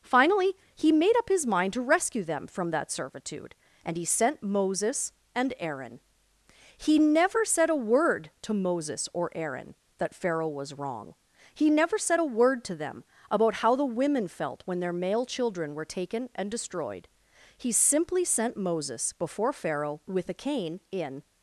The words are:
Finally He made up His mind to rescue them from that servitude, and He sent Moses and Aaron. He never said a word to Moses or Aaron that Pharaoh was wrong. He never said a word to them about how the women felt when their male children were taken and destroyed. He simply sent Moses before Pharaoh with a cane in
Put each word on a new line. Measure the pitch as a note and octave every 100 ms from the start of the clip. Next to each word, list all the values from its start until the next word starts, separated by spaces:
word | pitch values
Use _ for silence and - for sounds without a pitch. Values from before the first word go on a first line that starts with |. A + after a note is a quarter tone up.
Finally | - B3 D4 G4+ F#4+ - _
He | - D#4
made | D#4+ F4+ A#4
up | A#4
His | F#4+
mind | C4 F3+ F#3+
to | A#3
rescue | B3 E4+ - A#3
them | E3 D3+ E3
from | - F3
that | D#3 C3
servitude, | - C3+ C#3 - D3+ - - _ _
and | - E3+
He |
sent | E3+ - A3+ D4+
Moses | G3+ G3+ F#3+ F#3 G#3 C#4 - _ _
and | A#3+ C4 -
Aaron. | E3 C#3 A#2+ A#2 _ _ _ _ _ _ - _
He | - D4+
never | D4+ D#4 F#4+ A4+
said | A4 - E4
a |
word | D#4 G#3+ B3 E4 F3+ D#3 _
to | -
Moses | G#3 F3+ F3 D3+ A#2 -
or | F3 F3
Aaron | - D#3 C3 - - _ _
that | F3
Pharaoh | - F#3 E3 D#3+
was | C#3+ C#3
wrong. | C#3 C#3+ A#2 - - _ _ -
He | - D4+
never | D4+ E4 G#4+
said | - E4+
a |
word | D#4+ A3 B3 C4
to | -
them | E3 D3 A#2 - _ -
about | G#3 A3+
how | G3 A#3
the | B3+
women | C#4+ A3+ C#4+ C#4+ F#3
felt | - D3 B2
when | - F3+
their | F3
male | F3 F3+ A3
children | B3 - A#3+ F3 D3+
were | D3
taken | D#3 - F3+ A3+ B3+
and | - G3+
destroyed. | A#3 - F3 B2+ F#2+ - _ _ _ - _
He | B3
simply | G#3+ - D4 F4 F#4
sent | F4 - A3+ -
Moses | F#3 E3+ C#3+ A#2 -
before | - E3 - A#3
Pharaoh | C#4 E3+ D3 D3 D3+ -
with | F#3+ F3
a |
cane | F3+ C4+ D4 E3 F3 _
in | F#3+ D3 C3+ _ _